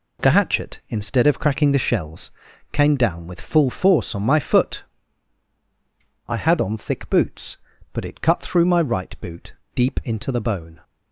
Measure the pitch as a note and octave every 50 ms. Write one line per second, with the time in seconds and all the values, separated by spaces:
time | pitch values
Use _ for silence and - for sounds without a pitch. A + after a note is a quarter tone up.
0 | _ _ _ _ - C3+ C#3+ G3 F#3+ - - - - - - - _ _ A#2+ G#2+
1 | G2+ - - B2+ A#2+ D3 C#3 - - D3 C3+ - D3 C#3+ C#3 C3+ - - B2 G2
2 | D#2+ D#2 E2 - - - - _ _ - - _ - _ - D3+ D3 D3 D3 C3
3 | A#2+ G2+ E2 E2+ E2+ E2+ F#2 - - - - D#3 C#3+ B2+ - - - G3 F#3 B2
4 | - - - G2+ G2+ A2+ C#3+ D#3 - - - G3 - _ - - - _ _ _
5 | _ _ _ _ _ _ _ _ _ _ _ _ _ _ _ _ _ _ _ _
6 | _ _ _ _ _ - G2+ G#2 - D#3+ E3+ D3 G#2+ F#2+ A2 A2 - - C3 -
7 | - - - F3+ A#2 - - - - - - _ - _ _ _ - _ _ A#2
8 | G2+ A2+ - - - D#3+ E3 - - - - F3+ E3+ F3+ F3+ F3 D#3+ A#2+ A2+ F#2
9 | F#2 - - - - F#2 E2 E2+ _ - - _ _ _ _ - A#2+ C3+ - -
10 | - A#2+ A2 G#2+ - - A#2+ A#2+ G#2 A#2 G#2 F2+ D#2+ E2 D#2+ - _ _ _ _
11 | _ _